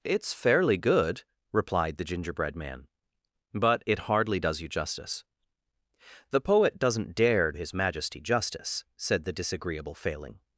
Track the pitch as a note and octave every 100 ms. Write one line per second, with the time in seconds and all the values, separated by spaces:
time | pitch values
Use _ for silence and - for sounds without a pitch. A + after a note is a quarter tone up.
0 | - F#3+ - - B2 C#3+ F3 F#2+ A#2 E3
1 | E2 - _ _ _ G#2+ - F2+ D#2+ D2+
2 | E2 F2+ E2+ D#2+ D2+ D2+ D2 C2 C#2 _
3 | _ _ _ _ _ C3+ A#2 A#2 - G#2
4 | - G#2+ A2 F#2+ E2 D#2 D#2+ E2 D2+ -
5 | - - _ _ _ _ _ _ _ _
6 | - - _ C#3 - G#3 G3 - B2+ A2+
7 | F#2+ F2 A#2 G#2+ D#2+ D2+ E2 F#2 F#2+ D#2
8 | - - - A#2+ - - - - - _
9 | - F#2+ E2+ E2 F2 F2+ F2 D#2 D2+ -
10 | F#2 D2 C#2 G2+ _